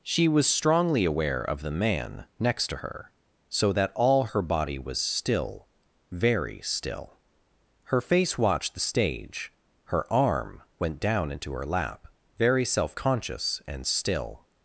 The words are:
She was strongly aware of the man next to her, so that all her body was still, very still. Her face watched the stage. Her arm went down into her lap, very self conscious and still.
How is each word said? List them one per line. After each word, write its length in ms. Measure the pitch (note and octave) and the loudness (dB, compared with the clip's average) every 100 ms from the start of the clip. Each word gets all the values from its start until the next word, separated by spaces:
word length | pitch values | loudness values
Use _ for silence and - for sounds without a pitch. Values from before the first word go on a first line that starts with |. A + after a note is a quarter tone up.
She 240 | - - E3 | -2 2 4
was 200 | D3+ C#3 | 4 4
strongly 580 | - D#3 E3 F3 C#3 | 2 4 4 4 4
aware 360 | E2+ D2+ D2+ C2 | 4 2 0 0
of 200 | - D2+ | -2 -4
the 100 | D2+ | -2
man 560 | D#2 A2 D#2+ A1 G1+ - _ | 0 2 0 -4 -10 -14 _
next 280 | A#2 - - | -2 0 -4
to 100 | D2 | -6
her, 360 | - - - _ _ _ _ | -8 -10 -16 _ _ _ _
so 240 | - G#2 | 0 2
that 200 | G2 G2 | 4 0
all 320 | - B2 C3+ B2 | 2 4 4 2
her 160 | G#2+ | -2
body 360 | E2 E2 C#2+ C2+ | 0 0 0 -4
was 220 | C2 B1+ | -6 -6
still, 680 | - - - G#2+ - G#2 _ _ _ _ _ | -4 -4 0 0 -2 -8 _ _ _ _ _
very 500 | F2 A#2 A2 B1 G#1 | 0 2 2 -2 -8
still. 580 | - - C2 - - _ _ _ _ _ _ _ | -8 -6 -6 -8 -12 _ _ _ _ _ _ _
Her 160 | - B2+ | -2 -2
face 380 | - F3+ F#3 - | 2 2 2 0
watched 360 | A2 E2 - | 2 2 -2
the 60 | - | -6
stage. 720 | - - F#2+ A#1+ - - - _ _ _ | -2 0 0 -2 -10 -12 -14 _ _ _
Her 260 | - E2 - | -2 -2 2
arm 500 | A#2 C3+ C#2+ A1 - - _ | 2 2 2 -4 -14 -20 _
went 220 | E2+ C#2+ | -4 0
down 320 | G#2 A2 D2+ | 0 0 0
into 220 | C#2 D2 | -4 -6
her 120 | C2 | -6
lap, 440 | C#2+ F2+ B1 - - _ _ - | -2 -2 -2 -8 -20 _ _ 0
very 260 | A#2 C3 | 2 2
self 320 | B2 - D#2+ - | 2 0 0 0
conscious 680 | C3+ B2 - A#1+ - - - | 0 0 -4 -6 -6 -6 -8
and 180 | C#2 B1+ | -6 -4
still. 600 | - - E2 A1+ G#1+ _ _ | -2 -2 -2 -4 -12 _ _